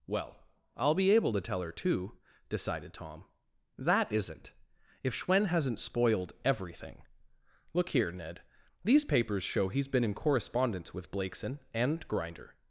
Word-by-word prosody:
"Well, - - -5 0.3
I'll 145 +5 +3
be 190 +1 +4
able 220 - +5
to 100 - +1
tell 90 +1 -3
her, 85 -2 -5
too," 90 +5 -2 0.3
decided - - -4
Tom. - - -12 0.5
"That - - +2
isn't, 95 -7 -3 0.5
if 130 - 0
Schwen 195 +3 +3
hasn't 155 - 0
spoiled 110 -7 +1
everything. 95 -10 -3 0.7
Look 180 +1 +1
here, 115 - +2
Ned, 85 -1 -10 0.4
these 290 +7 +6
papers 105 - +1
show 95 - +1
he's 135 +7 -1
been 130 -3 +2
in 105 -3 0
correspondence 120 - 0
with 90 -4 -9
Blakeson 100 +8 -3
and 145 +8 0
Grinder." 85 -1 -5
115 Hz, 145 wpm, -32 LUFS, 95-145 Hz, 0.7 s, these